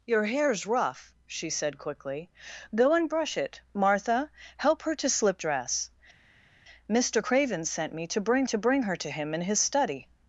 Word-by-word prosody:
"Your 220 Hz, -3 st, +2 dB
hair's 250 Hz, -, +1 dB
rough," 240 Hz, +5 st, -2 dB
she 165 Hz, -2 st, -6 dB
said 150 Hz, -1 st, -2 dB
quickly. 145 Hz, +2 st, -9 dB, 0.4 s
"Go 255 Hz, +8 st, +5 dB
and 335 Hz, -1 st, +3 dB
brush 315 Hz, -, -2 dB
it. -, -, -4 dB
Martha, 205 Hz, +7 st, +2 dB, 0.3 s
help 305 Hz, +3 st, +2 dB
her 320 Hz, 0 st, -2 dB
to 275 Hz, -1 st, -1 dB
slip 205 Hz, -7 st, +2 dB
dress. 65 Hz, -, -1 dB, 1.0 s
Mister 235 Hz, 0 st, +3 dB
Craven 220 Hz, -, +1 dB
sent 155 Hz, -1 st, -3 dB
me 165 Hz, +1 st, -7 dB
to 215 Hz, +6 st, -1 dB
bring 255 Hz, +5 st, +2 dB
to 230 Hz, -2 st, -1 dB
bring 255 Hz, +5 st, +2 dB
her 185 Hz, -6 st, -2 dB
to 155 Hz, 0 st, -6 dB
him 150 Hz, +1 st, -5 dB
in 160 Hz, -, -2 dB
his 205 Hz, +4 st, +2 dB
study." 270 Hz, -, +1 dB
215 Hz, 175 wpm, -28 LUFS, 165-265 Hz, 1.0 s, Go